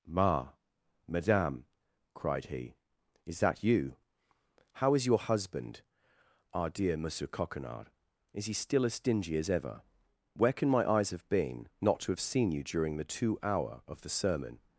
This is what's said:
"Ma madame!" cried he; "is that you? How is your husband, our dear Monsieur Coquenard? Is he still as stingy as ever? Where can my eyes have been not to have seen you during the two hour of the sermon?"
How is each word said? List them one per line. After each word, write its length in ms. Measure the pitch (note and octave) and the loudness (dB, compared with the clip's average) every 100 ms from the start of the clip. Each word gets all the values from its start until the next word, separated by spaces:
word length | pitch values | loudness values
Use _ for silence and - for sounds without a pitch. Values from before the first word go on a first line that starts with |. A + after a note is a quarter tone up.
"Ma 440 | - F2 F#2+ D2+ B1+ - _ _ _ _ - | -2 2 4 2 -2 -18 _ _ _ _ -4
madame!" 580 | E2+ E2+ G#2 D#2+ B1+ - _ _ _ _ | -2 4 4 2 -4 -14 _ _ _ _
cried 320 | - D#2 C#2 | -6 -2 -2
he; 300 | B1+ C2 A#1+ - _ _ _ _ | -4 -8 -8 -14 _ _ _ _
"is 140 | - E2 | -12 0
that 240 | G2 - | 0 2
you? 340 | G#2+ A2 C2+ B1+ _ _ _ _ _ _ _ | 2 2 0 -8 _ _ _ _ _ _ _
How 200 | - C3+ | -2 2
is 120 | C#3+ | 2
your 140 | B2 A2 | 4 2
husband, 600 | - A2 F#2+ C#2+ A#1 - _ _ _ _ _ _ _ | 4 0 0 -8 -8 -12 _ _ _ _ _ _ _
our 160 | F2+ E2 | -4 -2
dear 280 | F2 F#2+ D#2+ | 0 0 0
Monsieur 320 | D#2+ - C#2+ | -4 -6 -8
Coquenard? 600 | - E2+ D2+ B1+ A#1 G#1+ _ _ _ _ | -4 -4 -4 -8 -10 -14 _ _ _ _
Is 140 | G2+ G#2 | -8 -6
he 80 | |
still 320 | G#2 - C#3 A#2+ | -6 0 2 2
as 80 | |
stingy 420 | - C3 A2 E2+ D#2 | 0 0 2 2 -2
as 140 | E2 | 0
ever? 320 | F2 C2 G#1+ _ _ _ _ _ | -2 -2 -12 _ _ _ _ _
Where 180 | - B2 | 2 2
can 180 | - C#3+ | 4 2
my 180 | B2+ - | 2 4
eyes 220 | G#2+ G#2 | 2 2
have 180 | F2+ _ | -4 _
been 400 | G2 C#2+ A#1+ A#1 _ | 0 0 -6 -14 _
not 180 | G#2 E2+ | 2 2
to 100 | - | -2
have 80 | F2+ | -4
seen 320 | - C3+ G#2+ | -2 0 2
you 120 | D2 | 0
during 320 | C#2 E2+ D#2 D2+ | -2 -2 0 -2
the 80 | |
two 340 | D#2 - A#2 - | -8 -2 -2 0
hour 400 | G#2 F#2+ B1 A#1 - | 0 -2 -2 -8 -14
of 140 | C#2 | -14
the 80 | - | -8
sermon?" 500 | - G2 D#2 A#1+ A#1 _ | -2 0 0 -4 -12 _